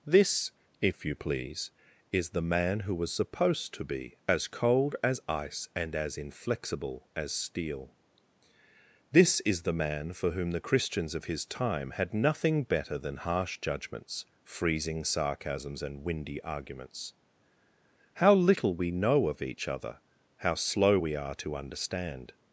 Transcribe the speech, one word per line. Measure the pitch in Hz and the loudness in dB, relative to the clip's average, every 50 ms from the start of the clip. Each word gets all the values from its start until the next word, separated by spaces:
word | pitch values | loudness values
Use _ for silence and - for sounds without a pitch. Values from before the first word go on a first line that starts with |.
| _ | _
This, | 147 160 196 196 - - - - - _ _ _ _ _ _ | 8 8 8 8 6 2 -4 -4 -6 _ _ _ _ _ _
if | - 95 - - - | 2 2 2 0 -4
you | 80 71 | -4 -4
please, | _ - 80 71 64 64 69 76 - - - _ _ _ _ _ _ _ _ | _ -2 -2 -2 -2 -2 -8 -8 -10 -10 -12 _ _ _ _ _ _ _ _
is | - 90 85 - | 0 0 0 0
the | - 87 | -2 -2
man | 82 85 85 87 87 90 101 110 | 0 2 2 2 2 2 0 0
who | 98 101 95 | -2 -2 0
was | 85 85 85 - | 0 -2 -2 0
supposed | - 98 _ - - 175 180 165 - - - - | -2 -2 _ 0 2 2 2 2 0 -4 -10 -10
to | - 78 | -10 -8
be | 71 71 65 65 60 - _ _ | -6 -6 -6 -6 -10 -16 _ _
as | - 92 - - | 0 0 0 0
cold | - - - - 117 123 131 139 147 143 - - | -6 -4 0 2 4 4 4 2 0 -2 -2 0
as | 127 131 - _ | -2 -2 -2 _
ice | - 78 76 73 76 - - - - _ | -4 -4 -4 -4 -6 -8 -10 -12 -8 _
and | 90 85 80 78 | -4 -4 -2 -2
as | 78 76 76 71 | -2 -2 -2 -4
inflexible | 76 73 71 - - - 120 120 - - - 90 73 76 69 65 64 _ _ _ | -6 -10 -10 -12 -8 -4 -4 -4 -4 -2 -6 -6 -4 -4 -6 -6 -8 _ _ _
as | 80 76 71 | -6 -6 -4
steel! | - - - - _ - 82 78 73 67 65 69 _ _ _ _ _ _ _ _ _ _ _ _ _ _ _ _ _ - _ _ _ _ _ _ | -4 -6 -6 -4 _ -4 -4 -4 -4 -6 -8 -14 _ _ _ _ _ _ _ _ _ _ _ _ _ _ _ _ _ -20 _ _ _ _ _ _
This | - 160 185 - - - | 8 8 8 8 4 0
is | - 104 98 85 | 0 0 0 0
the | - 90 82 | 0 -2 0
man | 82 78 76 76 73 76 82 90 | 0 0 -2 -2 -4 -4 -8 -6
for | - - 87 | -2 -2 -2
whom | 80 95 90 87 | 0 0 -2 -2
the | 85 85 | -2 -4
Christians | - - 135 131 - - - 101 85 78 80 | 0 2 2 2 2 0 -2 -4 -4 -2 -4
of | 78 - | -6 -4
his | - 85 73 - | -4 -6 -6 -6
time | _ - - 127 117 90 73 69 67 | _ -6 -4 -2 -2 -2 -2 -4 -6
had | - - 92 87 - | -4 -4 -4 -2 0
nothing | 107 117 151 156 - - 160 156 151 127 | 2 2 2 0 2 0 0 2 0 0
better | _ 90 78 71 - 76 | _ 0 -2 0 -4 -6
than | 69 67 73 71 | -6 -4 -6 -8
harsh | 64 - 87 85 92 95 - - - | -6 -2 0 0 0 0 -2 -6 -6
judgments, | - 76 71 69 - - - 57 - - - - - _ _ _ _ | -4 -4 -4 -4 -6 -10 -12 -12 -12 -10 -12 -12 -12 _ _ _ _
freezing | - - - 90 85 80 78 78 80 80 80 76 | -16 -6 0 0 2 2 2 -2 -2 -4 -2 -2
sarcasms | - - 82 76 71 71 - - 76 71 71 71 71 71 69 76 | -2 -2 0 0 -2 -2 -4 -6 -6 -6 -4 -6 -8 -8 -6 -8
and | 69 71 71 | -8 -8 -6
windy | 71 85 82 78 73 73 71 - | -4 -4 -2 -2 -4 -6 -8 -8
arguments! | - 80 78 71 69 69 69 64 65 - - - - - _ _ _ _ _ _ _ _ _ _ _ _ _ _ _ _ _ _ _ _ _ | -6 -6 -8 -8 -8 -10 -12 -14 -14 -14 -14 -14 -14 -14 _ _ _ _ _ _ _ _ _ _ _ _ _ _ _ _ _ _ _ _ _
How | - 170 196 202 | 6 8 8 8
little | 190 175 180 202 - - 104 87 | 8 8 6 4 6 4 0 2
we | 85 90 87 | 2 0 0
know | 87 90 98 117 143 147 107 | 0 2 2 4 4 4 4
of | 78 71 - - | 2 0 -2 -6
each | 65 - - - | -8 -6 -6 -4
other! | 76 69 65 58 57 55 - _ _ _ _ _ _ _ | -4 -4 -4 -6 -10 -12 -12 _ _ _ _ _ _ _
How | _ - 90 82 | _ -2 0 0
slow | - - - - 104 98 101 104 | 0 -2 -2 4 6 6 8 8
we | 95 82 78 76 | 6 4 0 -2
are | 73 71 71 71 | -2 -4 -6 -8
to | - - 78 73 | -6 -6 -6 -6
understand! | 69 69 67 64 - - - - 90 90 82 69 65 62 58 - _ _ _ | -6 -6 -8 -8 -10 -6 -6 -4 -4 -4 -6 -6 -8 -12 -16 -20 _ _ _